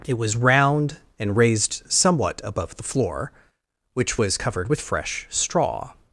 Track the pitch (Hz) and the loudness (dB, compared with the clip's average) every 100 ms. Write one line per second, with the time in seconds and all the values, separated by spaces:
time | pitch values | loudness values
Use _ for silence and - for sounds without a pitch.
0 | - 117 110 117 123 135 139 151 147 - | -4 -2 -2 2 4 6 4 2 -2 -6
1 | _ _ 104 101 117 110 - - - - | _ _ 0 4 4 4 0 -4 -2 2
2 | 185 165 90 - 104 101 85 - - 135 | 2 2 0 -2 -6 -6 -6 -10 -4 -2
3 | 98 69 - _ _ _ _ _ _ 131 | -2 -2 -8 _ _ _ _ _ _ -2
4 | 120 - 101 - 131 95 92 147 - 82 | -2 0 0 0 -4 -4 -2 -4 -2 -4
5 | - - - - - 180 110 55 - - | -4 -10 -8 -6 -2 0 0 -4 -10 -18
6 | _ | _